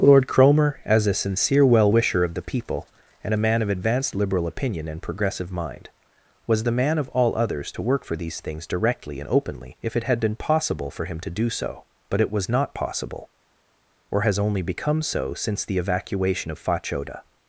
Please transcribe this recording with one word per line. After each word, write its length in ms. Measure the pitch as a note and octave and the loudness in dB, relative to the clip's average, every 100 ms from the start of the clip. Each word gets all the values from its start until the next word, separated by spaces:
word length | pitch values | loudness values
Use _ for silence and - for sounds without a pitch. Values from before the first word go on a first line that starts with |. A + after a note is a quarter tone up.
Lord 220 | C#3+ C#3 | 8 8
Cromer, 540 | C3+ - C3+ D3 D3 - | 6 6 6 6 2 -2
as 220 | - A2 | 2 2
a 80 | G#2 | 2
sincere 500 | F#2+ G2 F#2+ - C#3 | 0 -2 -2 2 4
well 300 | C3+ A2+ G#2 | 6 6 6
wisher 320 | A2+ - F#2 | 4 2 0
of 120 | F2 | 0
the 80 | E2+ | -2
people 460 | - B2 - C#2+ - _ _ _ | -4 -6 -4 -6 -8 _ _ _
and 100 | G2+ | -4
a 80 | G#2+ | 0
man 200 | A2 A2+ | 2 0
of 60 | G#2 | 0
advanced 460 | F#2 A2 B2 C3+ | 0 0 0 -2
liberal 320 | F#2+ G2 F#2+ E2+ | -2 0 0 0
opinion 400 | - C3 F2 D#2+ | -2 -4 -4 -6
and 160 | D#2 | -6
progressive 480 | - E2+ G2+ - F#2 | -8 -2 -2 -2 -6
mind, 380 | F2+ D#2+ A#1 - _ _ _ _ _ - | -4 -6 -8 -18 _ _ _ _ _ -2
was 160 | A2 | 0
the 80 | A#2 | 0
man 280 | A#2+ C#3 D#3+ | 0 0 -2
of 100 | C3 | -2
all 280 | B2+ A#2+ - | 0 0 2
others 360 | A2+ D2+ D2 | -2 -2 -6
to 120 | - | -4
work 220 | G2+ C#3 | -2 -2
for 140 | - E2 | -2 -6
these 240 | E2 - | -4 -6
things 260 | D#2+ D#2 - | -8 -8 -6
directly 540 | F2+ A2 B2 - C#2+ | 0 0 -2 -8 -8
and 80 | C#2 | 0
openly 500 | C#3+ - C2+ B1+ - | 0 0 -10 -14 -6
if 120 | A2+ | -4
it 100 | A#2+ | -4
had 140 | - A#2 | -2 0
been 160 | A2+ | 0
possible 540 | G#2+ - D#3 - D2+ C#2+ | -2 0 0 0 -4 -4
for 160 | - | -6
him 140 | E2+ D#2+ | -6 -6
to 120 | E2 | -6
do 200 | F2 A#2 | -2 -2
so; 340 | - - B1+ _ _ _ | -2 -8 -8 _ _ _
but 120 | G2+ | 0
it 100 | G#2+ | 2
was 180 | G#2 F#2+ | 0 0
not 240 | B2 C#3 | 0 -2
possible, 560 | - - - B1+ - - _ _ _ _ _ _ _ _ | -4 -6 -4 -8 -10 -14 _ _ _ _ _ _ _ _
or 80 | G2+ | 0
has 180 | G#2 F#2+ | 2 2
only 240 | G#2 G2+ | 0 0
become 400 | F2 F2+ - D#3 | -2 -4 -2 -2
so 320 | D#3 D2+ C2+ | -2 -4 -4
since 300 | - - G2+ | -4 -4 -6
the 120 | - F#2 | -2 -2
evacuation 760 | F#2 F#2 - G2 F#2+ F2+ - | 0 -2 -2 -2 0 0 -4
of 60 | D#2 | -6
Fachoda. 680 | - E2+ - D2+ C#2 - _ _ | -2 -2 -2 -6 -6 -12 _ _